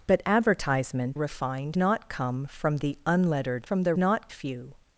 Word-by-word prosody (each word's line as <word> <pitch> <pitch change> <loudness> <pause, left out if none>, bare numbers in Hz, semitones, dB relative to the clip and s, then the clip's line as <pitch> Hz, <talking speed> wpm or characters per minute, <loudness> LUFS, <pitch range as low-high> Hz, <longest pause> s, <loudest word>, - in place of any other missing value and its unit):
But 185 -2 +5
advertisement 140 - +2
refined 145 +1 -4
not 190 +5 +2
come 130 +2 -4
from 150 0 -1
the 145 0 -3
unlettered 145 -8 +1
from 185 - -1
the 175 -2 +3
not 190 +5 +2
few. 130 -1 -9
145 Hz, 145 wpm, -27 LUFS, 130-185 Hz, -, But